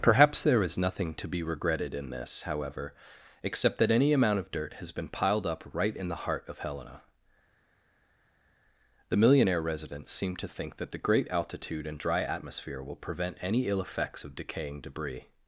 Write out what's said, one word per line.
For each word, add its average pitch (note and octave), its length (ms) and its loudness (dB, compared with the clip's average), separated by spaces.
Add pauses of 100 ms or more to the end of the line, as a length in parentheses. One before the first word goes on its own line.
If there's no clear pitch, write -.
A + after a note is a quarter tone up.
Perhaps B2+ 400 6
there B2 220 4
is F2+ 160 -2
nothing F2+ 340 0
to - 140 -6
be E2+ 160 -2
regretted D#2 500 -2
in C#2 160 -6
this, B1 320 -4
however, D2 540 -6 (480)
except - 340 2
that A2 140 4
any C3+ 220 4
amount A2 260 4
of F2+ 100 -6
dirt D#2 240 -4
has - 180 -8
been E2 160 -6
piled G2 380 0
up E2 180 -2 (100)
right G2 220 0
in F#2 120 -4
the D#2+ 160 -4
heart D2+ 240 -2
of - 120 -10
Helena. C2+ 440 -8 (2000)
The G2+ 80 2
millionaire G#2+ 440 6
residents D#2 520 -4
seem F#2 240 -2
to F2 100 -6
think - 300 -8
that - 160 -6
the F2 40 -8
great A2 300 2
altitude D#2+ 600 -4
and D2+ 120 -6
dry E2+ 220 0
atmosphere D2+ 600 -4
will C2+ 140 -8
prevent F2 460 -6
any G#2+ 260 0
ill G2 140 2
effects - 420 -6
of C#2 140 -10
decaying D2+ 420 -6
debris. C#2 480 -8 (220)